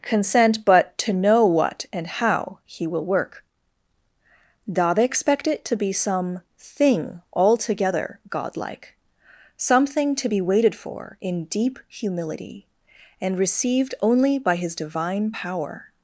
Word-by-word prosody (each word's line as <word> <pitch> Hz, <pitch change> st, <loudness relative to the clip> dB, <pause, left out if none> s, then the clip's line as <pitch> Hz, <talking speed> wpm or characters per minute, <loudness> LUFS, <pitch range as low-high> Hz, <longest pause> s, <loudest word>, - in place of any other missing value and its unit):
Consent 220 Hz, +1 st, +3 dB
but 185 Hz, -3 st, +5 dB
to 215 Hz, -, 0 dB
know 210 Hz, +4 st, +5 dB
what 165 Hz, -5 st, +1 dB
and 170 Hz, -3 st, -6 dB
how 215 Hz, -3 st, -2 dB
He 170 Hz, -, -8 dB
will 160 Hz, -1 st, -4 dB
work; 190 Hz, +1 st, -2 dB, 1.3 s
da 175 Hz, -1 st, +1 dB
they 220 Hz, +6 st, +3 dB
expect 285 Hz, +3 st, +1 dB
it 305 Hz, -, -2 dB
to 240 Hz, -, -1 dB
be 205 Hz, -3 st, -2 dB
some 185 Hz, -2 st, 0 dB, 0.2 s
thing 265 Hz, -11 st, -1 dB
altogether 200 Hz, -2 st, +1 dB
godlike, -, -, -8 dB, 0.6 s
something 280 Hz, +2 st, +3 dB
to 270 Hz, -2 st, -2 dB
be 205 Hz, -4 st, -1 dB
waited 205 Hz, +5 st, +2 dB
for -, -, -13 dB
in 175 Hz, -4 st, -5 dB
deep 230 Hz, +11 st, -3 dB
humility, 175 Hz, -8 st, -8 dB, 0.5 s
and 185 Hz, 0 st, -3 dB
received 250 Hz, +8 st, +2 dB
only 255 Hz, +6 st, +3 dB
by 180 Hz, -9 st, +1 dB
His 175 Hz, -1 st, -4 dB
divine 170 Hz, +7 st, -4 dB
power. 180 Hz, -8 st, -8 dB
200 Hz, 130 wpm, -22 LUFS, 180-235 Hz, 1.3 s, but